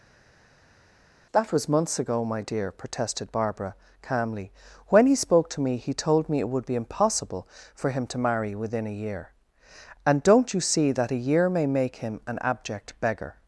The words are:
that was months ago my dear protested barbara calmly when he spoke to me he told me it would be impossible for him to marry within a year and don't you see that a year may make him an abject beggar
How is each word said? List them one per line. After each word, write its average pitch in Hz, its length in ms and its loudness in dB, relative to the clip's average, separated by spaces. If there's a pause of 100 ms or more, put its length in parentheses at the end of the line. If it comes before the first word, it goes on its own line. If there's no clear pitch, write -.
(1300)
that 220 220 2
was 156 160 0
months 156 300 0
ago 117 260 -2
my 110 160 -4
dear 104 300 -4
protested - 600 -8
barbara 107 440 -2 (260)
calmly 113 500 -4 (360)
when 214 180 6
he 269 100 4
spoke 170 360 2
to - 100 -6
me 131 160 0
he 135 160 -6
told 156 340 0
me 147 120 0
it 107 100 -2
would 127 160 -4
be 127 100 -4
impossible 117 720 -2 (280)
for 139 160 -2
him 123 160 -4
to - 100 -8
marry 113 380 0
within 110 320 -4
a 104 120 -8
year 101 340 -8 (760)
and 143 160 4
don't 226 320 6
you 180 60 2
see 147 300 2
that 123 200 0
a 123 140 -2
year 160 220 4
may 175 200 0
make 135 300 0
him 110 280 -8
an 113 160 -6
abject - 580 -6
beggar 107 380 -4 (100)